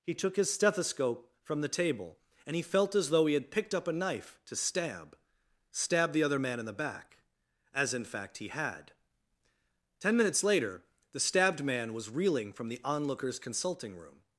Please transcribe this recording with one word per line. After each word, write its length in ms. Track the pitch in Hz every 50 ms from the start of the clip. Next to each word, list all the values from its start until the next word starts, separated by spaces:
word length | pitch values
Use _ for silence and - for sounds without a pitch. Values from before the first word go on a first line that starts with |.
| _
He 100 | - 160
took 220 | - - 190 190
his 160 | 202 190 -
stethoscope 800 | - - 202 208 - 185 165 - - - 135 123 117 - - _ _ _ _
from 180 | - 156 147
the 80 | 147 143
table, 480 | - - 175 170 135 101 92 82 - _ _ _ _ _ _
and 100 | 147 156
he 60 | 170
felt 340 | 156 - - 190 202 196 202
as 140 | 208 170 139
though 160 | 156 160 160
he 80 | 156 147
had 180 | 143 131 -
picked 220 | - 220 214 - -
up 140 | 180 -
a 60 | 175 160
knife 460 | 165 185 190 143 101 - - - _ _
to 100 | - 117
stab 600 | - - - - 185 170 151 101 87 78 76 - _ _ _ _ _ _ _ _ _ _ _
stab 420 | - - - - 175 170 170 160 147
the 100 | 156 151
other 160 | 143 143 135
man 180 | 131 127 123
in 80 | 120 113
the 80 | 110 101
back. 440 | 98 151 131 101 - - _ - _ _ _ _ _ _ _ _ _ _ _
As, 220 | - 135 139 123 127
in 100 | 123 110
fact, 340 | - - 107 98 98 -
he 100 | - 107
had. 440 | 95 98 147 156 127 90 76 73 - _ _ _ _ _ _ _ _ _ _ _ _ _ _ _ _ _ _ _ _ _ _
Ten 180 | - 202 226
minutes 240 | 240 226 190 151 -
later, 400 | - 202 208 170 120 101 92 87 _ _ _ _ _ _
the 80 | - -
stabbed 440 | - - - 185 185 190 175 156 143
man 300 | 139 127 120 117 113 110
was 160 | 113 107 110
reeling 420 | 113 151 190 196 156 127 107 101
from 160 | 98 - 120
the 120 | 113 120 - -
Onlooker's 560 | 135 147 147 147 139 135 - - 127 123 -
consulting 560 | - 127 110 - - 180 180 - - 107 92
room. 260 | 85 82 71 71 - _ _ _